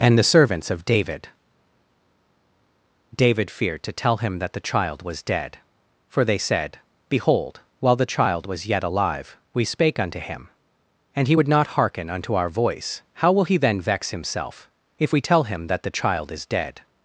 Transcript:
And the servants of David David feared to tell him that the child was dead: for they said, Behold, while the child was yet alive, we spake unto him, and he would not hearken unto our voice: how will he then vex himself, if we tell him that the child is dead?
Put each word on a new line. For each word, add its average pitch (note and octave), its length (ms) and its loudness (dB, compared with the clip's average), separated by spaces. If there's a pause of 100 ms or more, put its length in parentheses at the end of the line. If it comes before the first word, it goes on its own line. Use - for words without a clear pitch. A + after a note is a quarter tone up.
And A#2+ 160 8
the A2 160 4
servants G#2+ 380 4
of F2 120 -4
David G2+ 440 -2 (1900)
David A2+ 360 4
feared E2+ 320 -4
to - 80 -8
tell A#2 260 0
him G2+ 220 -4
that F2+ 140 -4
the - 140 -8
child E2 360 -2
was F2 180 -8
dead: D#2+ 380 -4 (480)
for C3 180 0
they G#2+ 140 2
said, E2 400 -2 (280)
Behold, A2 520 0 (200)
while B2 160 4
the B2 160 -2
child F#2 360 0
was F#2 180 -8
yet G2+ 180 0
alive, F2 540 -2 (140)
we A#2+ 140 0
spake D#3+ 340 0
unto F2 180 -4
him, C2 300 -12 (680)
and C3+ 140 0
he D#3+ 80 4
would D#3+ 140 4
not D3+ 220 2
hearken F#2 420 -2
unto F2+ 240 -4
our F2 160 0
voice: G2+ 500 -4 (220)
how E3+ 80 6
will G3 140 2
he F#3 120 2
then A2+ 240 2
vex G2 300 -2
himself, - 580 -8 (300)
if D#3 160 0
we C#3+ 80 2
tell E3 220 2
him E2+ 240 -6
that F2+ 160 -2
the G2 120 -6
child E2+ 340 -2
is - 160 -12
dead? E2 360 -6 (240)